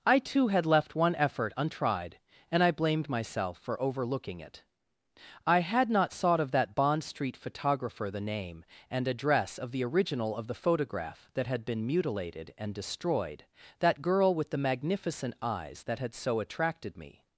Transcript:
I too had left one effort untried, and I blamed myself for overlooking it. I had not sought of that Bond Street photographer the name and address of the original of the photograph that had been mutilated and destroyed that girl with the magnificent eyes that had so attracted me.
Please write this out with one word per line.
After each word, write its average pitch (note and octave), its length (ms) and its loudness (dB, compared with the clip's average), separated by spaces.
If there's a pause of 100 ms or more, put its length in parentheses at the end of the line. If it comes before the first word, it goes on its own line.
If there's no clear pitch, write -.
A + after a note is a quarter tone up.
I B3 120 6
too C4+ 300 2
had F#3+ 180 2
left D#3 300 4
one E3 200 4
effort C3+ 400 0
untried, A2+ 600 -2 (320)
and E3+ 140 4
I F3 80 6
blamed D#3 360 0
myself A2 520 -4
for - 200 -4
overlooking B2 600 -2
it. - 240 -16 (840)
I E3+ 140 4
had A3 320 2
not G3+ 200 2
sought E3+ 280 2
of D3 100 0
that B2+ 240 2
Bond D3 300 2
Street - 340 -6
photographer C3 720 -2
the G2+ 120 -4
name F#2+ 440 -6 (240)
and B2+ 180 -2
address B2+ 520 0
of B2 120 -6
the B2+ 140 -2
original B2 500 0
of A2 120 -6
the A#2+ 80 -6
photograph B2+ 800 -2
that B2+ 100 0
had A#2+ 200 -4
been A2 200 -2
mutilated G2+ 720 -2
and G#2+ 160 -6
destroyed G2 720 -4 (320)
that E3 240 2
girl F#3 320 4
with D#3 160 -2
the D3+ 80 -4
magnificent C#3 840 -2
eyes F2+ 440 -6
that A#2 180 -6
had B2 160 -6
so A#2 240 -2
attracted C#3 580 -4
me. D2+ 280 -18 (120)